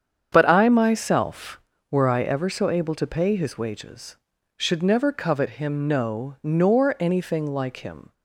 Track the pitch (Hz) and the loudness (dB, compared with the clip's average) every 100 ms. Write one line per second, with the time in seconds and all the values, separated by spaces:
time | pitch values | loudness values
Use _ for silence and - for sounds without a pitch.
0 | _ _ _ 165 156 180 233 233 226 220 | _ _ _ 4 6 6 6 4 4 0
1 | - 156 107 - - - _ _ _ 139 | 0 0 0 -8 -18 -20 _ _ _ 0
2 | 131 123 120 139 185 - 185 175 160 156 | 2 2 0 -2 -4 -2 0 0 -2 -4
3 | 143 - 185 208 151 - 113 104 - - | -4 -2 -2 0 -4 -4 -8 -8 -14 -18
4 | - - _ _ _ _ - 170 185 226 | -20 -20 _ _ _ _ -4 0 2 2
5 | 285 285 175 139 120 113 147 147 147 143 | 0 -2 -2 0 -2 -2 -4 -2 0 0
6 | 113 110 135 135 151 165 185 240 277 - | -2 -4 -8 -8 -2 2 4 4 2 0
7 | 170 185 - 160 151 139 131 - 101 76 | -2 -2 -2 -4 -2 -4 -6 -8 -14 -14
8 | - _ | -20 _